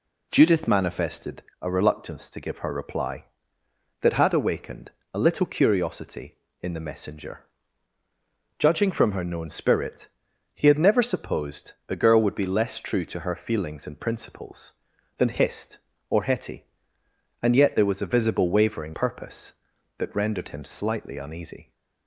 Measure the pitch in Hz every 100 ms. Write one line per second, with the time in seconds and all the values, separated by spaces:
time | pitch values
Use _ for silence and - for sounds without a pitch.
0 | _ _ _ - 165 165 - 101 92 -
1 | 82 - 78 71 _ _ 92 92 101 -
2 | - 76 - 82 80 - 78 73 - -
3 | 67 65 - _ _ _ _ _ _ _
4 | 117 117 170 170 107 85 - 58 - _
5 | _ 98 143 170 180 - 127 98 85 -
6 | 80 - 71 _ _ _ 92 82 78 76
7 | - 76 - 50 _ _ _ _ _ _
8 | _ _ _ _ _ _ 147 170 196 -
9 | 113 98 87 85 82 - - 98 69 -
10 | - _ _ _ _ - 147 143 175 233
11 | 220 - - 82 73 73 - - - 92
12 | 113 113 107 - 92 98 120 - - 101
13 | 85 87 87 87 - 110 80 76 - 73
14 | - 117 - - - - - _ _ _
15 | _ - 123 - - - - - _ _
16 | _ 110 104 127 - - _ _ _ _
17 | _ _ _ _ 120 123 143 - 101 98
18 | 92 123 110 101 87 101 107 - 78 80
19 | 123 - - - - _ _ _ _ _
20 | 90 101 107 98 - 73 76 - 107 110
21 | - 71 71 82 82 - - _ _ _